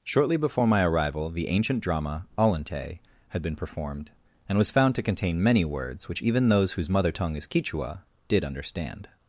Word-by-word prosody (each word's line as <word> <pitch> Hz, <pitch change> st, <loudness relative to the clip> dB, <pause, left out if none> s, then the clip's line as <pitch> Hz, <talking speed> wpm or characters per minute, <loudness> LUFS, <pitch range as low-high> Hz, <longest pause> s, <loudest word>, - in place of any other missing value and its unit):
Shortly 145 Hz, +4 st, +3 dB
before 145 Hz, -6 st, +1 dB
my 105 Hz, -4 st, +5 dB
arrival 80 Hz, -2 st, 0 dB
the 85 Hz, 0 st, -4 dB
ancient 110 Hz, +7 st, +1 dB
drama" 80 Hz, -1 st, -3 dB
Ollantay" 105 Hz, -9 st, 0 dB, 0.3 s
had 90 Hz, -, -5 dB
been 80 Hz, -1 st, -4 dB
performed, 75 Hz, 0 st, -8 dB, 0.4 s
and 100 Hz, -, 0 dB
was 105 Hz, -3 st, +5 dB
found 135 Hz, -1 st, +4 dB
to -, -, -1 dB
contain 90 Hz, -4 st, -1 dB
many 115 Hz, -7 st, +5 dB
words 65 Hz, -4 st, -6 dB
which -, -, -5 dB
even 120 Hz, +2 st, +3 dB
those 100 Hz, -3 st, +4 dB
whose 85 Hz, -5 st, -4 dB
mother 95 Hz, -3 st, +2 dB
tongue 85 Hz, -5 st, -4 dB
is 75 Hz, -, -2 dB
Quichua -, -, -3 dB, 0.3 s
did -, -, +3 dB
understand. 70 Hz, -1 st, -6 dB
90 Hz, 180 wpm, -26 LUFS, 75-110 Hz, 0.4 s, my